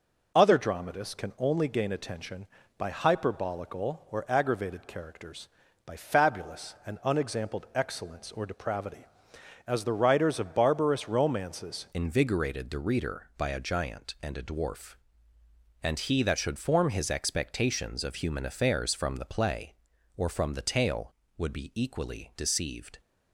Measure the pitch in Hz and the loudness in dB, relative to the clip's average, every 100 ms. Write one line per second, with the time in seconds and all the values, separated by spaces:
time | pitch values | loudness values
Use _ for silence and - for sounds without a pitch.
0 | _ _ _ 156 202 165 117 87 87 92 | _ _ _ 8 10 8 4 -2 -4 -8
1 | 104 - 101 - 127 160 151 117 104 92 | -8 -6 -8 -2 0 2 2 0 0 -2
2 | - 87 - 92 98 - _ _ 101 - | -6 -8 -8 -10 -12 -20 _ _ -6 2
3 | 156 170 135 104 92 87 87 92 107 160 | 4 4 2 0 -2 -4 -6 -4 -4 -4
4 | - 107 - 131 139 107 98 87 - 95 | -6 -6 2 2 4 0 -2 -6 -10 -12
5 | 80 - 82 78 - _ _ _ - 82 | -12 -14 -14 -14 -16 _ _ _ -16 -14
6 | - 147 156 104 85 - - - - 104 | 4 6 6 4 -10 -12 -14 -12 -10 -2
7 | 135 143 131 113 107 131 - 131 131 - | 0 2 0 -2 -4 -6 -2 -2 -2 -4
8 | 87 85 - - 104 92 - 101 98 - | -10 -12 -12 -8 -8 -4 -4 -2 -4 -12
9 | - _ _ - - - - 123 107 107 | -20 _ _ -20 -20 -16 -2 -2 0 4
10 | 123 143 160 139 95 117 123 156 151 143 | 6 6 4 2 0 4 6 6 2 0
11 | - 117 151 113 92 - 87 - - 85 | 0 2 2 2 -4 -8 -10 -10 -6 -2
12 | 85 123 135 92 73 65 62 71 82 127 | 0 2 4 2 0 -2 -6 -4 0 0
13 | 65 - - - 71 67 64 87 73 53 | -2 -8 -14 -4 -4 -2 -2 -2 -2 -6
14 | - - 76 69 - 78 73 - - - | -12 -8 -6 -6 -6 -2 -2 -4 -14 -20
15 | _ _ _ _ - - _ _ 82 78 | _ _ _ _ -20 -20 _ _ -2 -2
16 | - 135 104 82 - 73 - 160 170 101 | 2 2 4 2 -2 -4 2 2 4 0
17 | - 71 - - 71 - 123 - 55 62 | -2 -2 -2 -2 -4 0 0 0 -4 -6
18 | 69 - 85 69 65 - 127 80 60 - | -6 -4 -2 -2 -4 0 0 2 -2 -2
19 | 69 65 - - 110 60 - _ _ _ | -2 -4 -6 0 0 0 -10 _ _ _
20 | _ - 87 - 76 69 - 123 117 58 | _ -2 -2 0 0 0 -2 2 2 0
21 | 55 _ _ - 80 73 71 - 127 - | -6 _ _ -4 -4 -4 -8 -4 -4 -4
22 | 64 57 - - 76 - 80 58 - - | -6 -6 -12 -6 -2 0 -2 -6 -14 -20
23 | _ _ _ | _ _ _